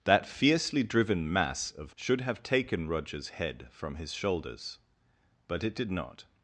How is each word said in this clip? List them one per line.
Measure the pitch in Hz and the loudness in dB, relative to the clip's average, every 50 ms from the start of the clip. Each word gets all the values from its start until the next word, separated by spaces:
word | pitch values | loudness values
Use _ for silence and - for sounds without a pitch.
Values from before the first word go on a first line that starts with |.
| _ | _
That | 98 98 101 - | 6 6 6 6
fiercely | - - - 131 139 156 165 - - - 143 120 | -2 -2 4 6 6 6 4 2 0 0 0 0
driven | 107 - 113 110 104 101 87 80 78 | 4 4 4 4 4 2 0 2 2
mass | 87 95 85 69 64 - - - | 2 2 2 2 -2 -6 -8 -8
of | - - 78 73 - | -8 -12 -14 -14 -12
should | - - - 127 127 | -8 0 0 0 0
have | 127 127 113 - - | 0 -6 -6 -6 -2
taken | - 135 131 127 - 110 87 82 78 | 0 0 0 2 0 -2 -2 -2 -2
Roger's | 82 78 73 - - 73 71 - | -2 -2 -4 -6 -10 -10 -10 -10
head | - - 87 76 62 62 64 64 | -6 -4 -4 -4 -4 -8 -14 -18
from | - - - 76 69 | -12 -10 -8 -8 -6
his | 73 80 73 - | -8 -8 -8 -8
shoulders, | - - 101 92 82 76 65 57 - - - - _ _ _ _ _ _ _ _ _ _ _ _ _ _ | -4 -2 0 0 -2 -4 -8 -12 -12 -12 -14 -14 _ _ _ _ _ _ _ _ _ _ _ _ _ _
but | - 87 85 110 | -6 -4 -2 -2
it | 110 104 | -4 -2
did | - 123 101 | -4 -4 -4
not. | 92 87 65 62 - - - _ _ _ | -4 -6 -6 -8 -12 -20 -20 _ _ _